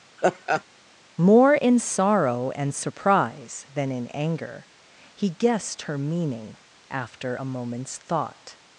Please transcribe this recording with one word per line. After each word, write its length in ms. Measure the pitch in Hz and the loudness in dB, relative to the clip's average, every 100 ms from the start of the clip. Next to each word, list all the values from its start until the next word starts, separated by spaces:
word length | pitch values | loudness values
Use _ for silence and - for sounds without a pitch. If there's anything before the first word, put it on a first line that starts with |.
| _ - 180 - - 156 - _ _ _ _ - | _ -2 -2 -2 -4 -4 -4 _ _ _ _ 2
More 380 | 175 220 269 | 6 8 8
in 240 | 294 247 240 | 6 4 2
sorrow 720 | - - 190 214 135 120 131 - | 0 0 2 4 2 0 -4 -4
and 180 | 139 | -4
surprise 920 | - 147 - 196 196 120 120 127 - - | -4 -8 -2 2 4 2 -4 -16 -18 -10
than 200 | 147 135 | -6 -4
in 160 | 127 120 | -4 -6
anger, 580 | - 156 160 120 104 - _ _ - - | -4 -4 -4 -6 -14 -18 _ _ -20 -20
he 160 | - 202 | -4 -4
guessed 520 | 156 233 226 - - | 0 0 0 -4 -12
her 140 | - 143 | -8 -4
meaning 600 | 143 170 160 113 107 101 _ _ _ | -2 -2 -4 -6 -12 -18 _ _ _
after 480 | 135 120 - 127 | -8 -8 -10 -8
a 100 | 123 | -6
moment's 540 | 135 131 120 120 131 - | -6 -6 -8 -8 -10 -14
thought. 600 | - 165 120 - - - _ | -4 -4 -4 -10 -20 -20 _